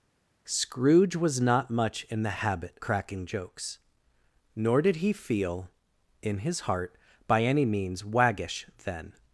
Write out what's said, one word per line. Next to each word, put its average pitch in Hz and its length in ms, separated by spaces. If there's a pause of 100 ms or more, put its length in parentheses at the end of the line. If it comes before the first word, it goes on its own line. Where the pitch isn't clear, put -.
(480)
Scrooge 170 680
was 156 240
not 123 320
much 117 360
in 110 140
the 107 80
habit 92 500
cracking 95 460
jokes, - 500 (760)
nor 113 260
did 180 160
he 196 160
feel, 95 560 (540)
in 104 160
his 160 220
heart, 90 360 (300)
by 113 160
any 135 220
means 98 380
waggish 107 640 (200)
then. 85 280 (200)